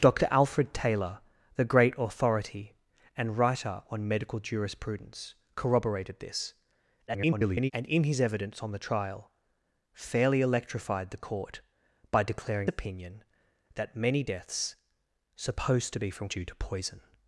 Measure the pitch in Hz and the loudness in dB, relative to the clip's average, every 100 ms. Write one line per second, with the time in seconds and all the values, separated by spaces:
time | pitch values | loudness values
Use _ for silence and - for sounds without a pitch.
0 | 131 - 175 135 139 - 139 - 123 107 | 6 6 2 4 4 2 0 0 0 0
1 | 90 101 _ _ _ - 120 127 120 - | -2 -6 _ _ _ -2 6 8 6 4
2 | 113 - 123 110 101 101 98 _ _ _ | -4 0 2 2 -2 -10 -14 _ _ _
3 | _ - 113 107 123 127 110 92 - 110 | _ -4 -2 2 2 2 -4 -8 -8 -6
4 | 104 107 - 113 - 110 101 - - 104 | 0 -2 -2 -6 -4 -4 -4 -6 -8 -8
5 | - - - - _ - 127 123 113 101 | -10 -14 -16 -18 _ -4 2 4 2 -2
6 | 95 92 - - - _ _ _ _ _ | -6 -10 -8 -8 -8 _ _ _ _ _
7 | - 101 156 117 107 95 131 127 127 160 | -8 0 2 4 2 2 0 -2 0 2
8 | 147 131 120 107 101 - 107 101 - 110 | 2 2 2 0 -4 -6 -8 -6 -2 -2
9 | 98 98 - _ _ _ _ _ _ - | -2 -8 -14 _ _ _ _ _ _ -18
10 | - 117 131 135 127 120 - 117 - 98 | -2 2 4 4 4 2 0 -8 -2 -4
11 | 92 - - 104 - - _ _ _ _ | -4 -10 -6 -6 -6 -12 _ _ _ _
12 | _ 113 104 104 - 104 101 - 104 92 | _ 2 2 -4 -4 -2 -2 -4 -8 -10
13 | 87 104 _ _ _ _ _ - 110 113 | -12 -16 _ _ _ _ _ -8 -6 0
14 | 117 143 123 92 - - - - _ _ | 0 2 0 -6 -6 -6 -6 -8 _ _
15 | _ _ _ - - - - 127 - 107 | _ _ _ -8 -6 -2 2 2 0 -4
16 | 98 - 98 95 87 - - 95 92 95 | -6 -6 -8 -6 -8 -8 -6 -6 -6 -10
17 | _ _ | _ _